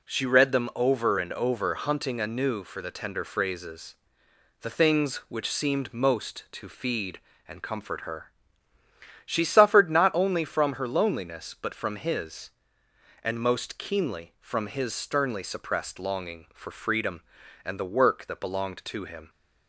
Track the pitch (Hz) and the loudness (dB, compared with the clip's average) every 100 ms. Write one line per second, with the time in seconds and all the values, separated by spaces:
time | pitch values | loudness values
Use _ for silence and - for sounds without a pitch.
0 | - - 131 127 135 127 120 123 127 131 | -6 -4 6 6 6 2 0 0 0 2
1 | 113 98 87 - 123 117 95 82 143 147 | 2 0 -2 -2 -2 0 -2 -2 -2 -2
2 | 139 120 107 117 135 110 90 98 90 - | -2 -4 -4 -2 -2 -2 -6 -8 -8 -8
3 | 104 92 85 - 95 90 87 80 - - | -6 -6 -4 -2 -2 -4 -10 -12 -16 -20
4 | _ _ _ _ _ _ 117 - 160 156 | _ _ _ _ _ _ -10 4 4 6
5 | 147 - - 117 - - 143 139 127 117 | 2 -4 -8 -6 -4 -2 -2 -2 -4 2
6 | 135 113 - - - - 98 - 127 117 | 2 2 -4 -14 -16 -14 -14 -6 -4 -4
7 | 95 85 _ _ - 85 - 107 - 80 | -6 -10 _ _ -16 -12 -6 -6 -4 -8
8 | - 80 - _ _ _ _ _ _ _ | -6 -10 -12 _ _ _ _ _ _ _
9 | - - - - 165 - 208 214 170 160 | -20 -20 -6 -2 6 8 10 8 6 4
10 | 185 170 196 175 156 - 147 127 123 147 | 4 4 2 0 0 2 2 2 0 2
11 | 214 131 87 82 - - 107 - 107 104 | 2 0 -4 -10 -12 -8 -8 -4 -6 -4
12 | 160 131 82 - - _ _ _ _ _ | -4 -4 -6 -12 -18 _ _ _ _ _
13 | _ - 113 117 120 123 - - - 202 | _ -8 -6 0 2 2 -2 -12 -2 0
14 | 156 87 85 _ - 117 104 135 123 - | 0 -4 -10 _ -4 -2 -2 -4 -4 -4
15 | - 147 135 104 90 - - 90 - - | -2 0 0 -2 -6 -8 -2 -2 -2 -6
16 | 92 95 87 85 80 - - - - 110 | -4 -4 -6 -12 -16 -14 -14 -6 -2 0
17 | 104 87 _ - - - - 98 92 110 | 0 -6 _ -20 -20 -10 -8 -4 -2 4
18 | 127 - - 87 95 95 98 92 - 110 | 4 4 -10 -6 -4 -2 -4 -6 -8 -8
19 | 87 82 78 _ _ _ | -8 -12 -16 _ _ _